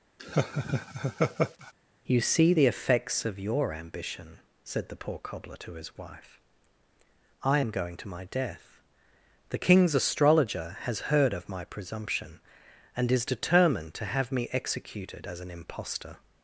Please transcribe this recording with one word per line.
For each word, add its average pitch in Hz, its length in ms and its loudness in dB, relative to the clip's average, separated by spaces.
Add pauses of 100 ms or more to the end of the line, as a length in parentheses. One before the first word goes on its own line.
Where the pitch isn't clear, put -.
(2000)
"You 127 140 4
see 165 340 4
the 156 140 8
effects - 580 2
of 98 140 -4
your 107 340 0
ambition," 82 680 -10 (220)
said - 280 -4
the - 60 -8
poor - 220 -6
cobbler - 380 -10
to - 160 -12
his 80 240 -12
wife; 85 420 -14 (1040)
"I 143 180 4
am 127 120 2
going 87 280 -4
to - 100 -10
my 92 180 -8
death. - 560 -6 (680)
The - 100 -2
king's 180 340 6
astrologer 123 840 2
has - 320 -4
heard 143 200 4
of 90 180 -6
my 92 140 -6
presumption, 101 760 -8 (560)
and 123 160 2
is 123 120 2
determined 131 720 2
to 104 120 -6
have 123 260 -2
me 123 200 -2
executed - 760 -6
as 90 160 -8
an 90 100 -8
impostor." 85 680 -10 (240)